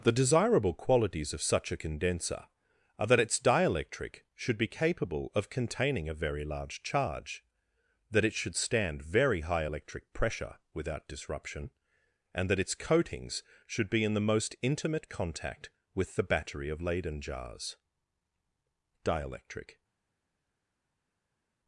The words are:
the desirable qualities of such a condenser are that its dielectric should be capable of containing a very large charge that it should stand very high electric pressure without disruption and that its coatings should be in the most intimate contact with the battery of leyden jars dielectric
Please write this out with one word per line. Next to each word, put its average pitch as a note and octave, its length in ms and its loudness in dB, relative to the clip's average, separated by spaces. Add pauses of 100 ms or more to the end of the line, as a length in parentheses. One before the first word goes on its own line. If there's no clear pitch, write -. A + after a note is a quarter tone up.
the A#2 80 6
desirable C3+ 600 4
qualities G2+ 580 2
of - 120 -6
such - 280 0
a F2 60 -4
condenser E2+ 720 -2 (520)
are - 80 0
that A#2+ 140 8
its A2 180 0
dielectric B2+ 840 2 (120)
should - 220 -2
be A2 120 0
capable F#2 640 -2
of G#2 160 0
containing B2 580 -2
a D#2+ 60 -4
very D2+ 320 -4
large C#2+ 360 -8
charge E2+ 640 -4 (680)
that G#2+ 140 6
it A2 80 2
should - 240 -6
stand E2+ 460 0
very F#2+ 400 2
high D#2+ 240 0
electric - 500 -8
pressure - 440 -2 (140)
without D2+ 360 -6
disruption D2 640 -8 (600)
and F#2 160 -2
that F#2+ 120 4
its - 160 -2
coatings C2 680 0 (240)
should G#2+ 240 -2
be A2+ 140 4
in G#2+ 100 2
the G#2 140 2
most A2 340 2
intimate D3+ 460 -2
contact - 600 -6 (260)
with F#2 180 0
the G#2+ 100 0
battery D#2 460 -2
of D#2 100 -4
leyden F2 400 -2
jars B1 580 -10 (1300)
dielectric - 720 -6 (1900)